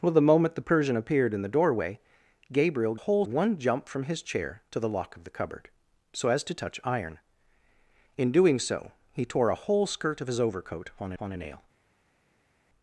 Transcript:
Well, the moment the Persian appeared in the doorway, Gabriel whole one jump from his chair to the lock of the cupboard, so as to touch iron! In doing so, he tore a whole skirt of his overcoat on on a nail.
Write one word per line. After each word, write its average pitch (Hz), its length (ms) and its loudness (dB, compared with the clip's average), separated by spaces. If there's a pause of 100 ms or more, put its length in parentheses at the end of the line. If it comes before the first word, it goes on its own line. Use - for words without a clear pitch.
Well, 175 100 2
the 160 100 6
moment 156 340 6
the 139 60 -6
Persian 143 360 2
appeared 123 340 2
in 101 120 -2
the 98 60 -6
doorway, 110 500 0 (520)
Gabriel 127 440 0
whole 202 320 0
one 170 320 0
jump 127 280 0
from 135 180 -6
his 160 180 -6
chair 87 480 -6
to - 80 -4
the 113 100 0
lock 95 260 -4
of 85 80 -20
the 92 60 -16
cupboard, - 400 -8 (440)
so - 160 -2
as 135 160 0
to 175 100 -6
touch - 280 -8
iron! 101 360 -4 (1000)
In 127 140 0
doing 160 280 6
so, - 320 -4 (220)
he 131 100 -4
tore 120 260 2
a 92 60 2
whole 202 300 0
skirt - 340 -6
of 131 80 -8
his 120 120 -2
overcoat 92 500 -4 (100)
on 95 200 -8
on 98 140 -8
a 95 40 -8
nail. 78 260 -12 (1200)